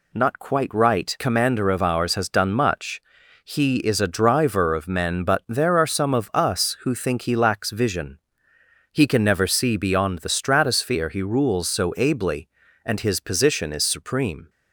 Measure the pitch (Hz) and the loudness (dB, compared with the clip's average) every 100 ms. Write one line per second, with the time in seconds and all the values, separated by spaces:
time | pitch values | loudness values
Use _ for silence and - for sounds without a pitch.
0 | _ 113 127 - - 135 131 107 117 101 | _ -2 -2 -2 -4 -2 -2 2 4 2
1 | - - 131 117 123 117 98 92 90 82 | -2 -4 0 2 2 2 0 2 2 0
2 | 87 - 90 - 95 107 135 - - - | 0 -2 0 0 2 2 0 0 -8 -12
3 | _ _ _ _ - - 139 127 107 104 | _ _ _ _ -10 -2 0 0 0 0
4 | 98 85 113 139 151 98 85 80 92 92 | -2 2 2 4 2 2 0 0 -2 -2
5 | 87 87 87 95 - 113 165 175 160 - | -2 -2 0 -2 -2 -2 2 2 0 0
6 | 143 127 104 - 160 92 - - 131 120 | 0 0 0 -2 0 0 -4 -2 -4 -2
7 | 131 123 - 117 113 104 - 104 120 87 | -2 -2 0 2 2 0 -6 -2 -2 -2
8 | 71 69 _ _ _ _ _ _ _ - | -8 -12 _ _ _ _ _ _ _ 2
9 | 139 127 104 95 92 - 127 104 98 92 | 4 4 4 4 2 2 0 0 0 2
10 | 98 90 - - - 139 151 - - 123 | 0 -2 -4 -4 2 2 2 0 -2 -2
11 | 80 98 95 120 143 92 85 - 90 85 | -2 -4 -2 0 2 0 -2 -2 -2 0
12 | 135 147 90 73 - _ _ _ - 107 | -2 0 -2 -4 -10 _ _ _ -6 -2
13 | 110 92 - 92 139 - 80 76 - - | -2 -2 -4 0 2 0 -6 -4 -4 -4
14 | - 127 123 71 80 _ _ | -6 -4 -4 -6 -16 _ _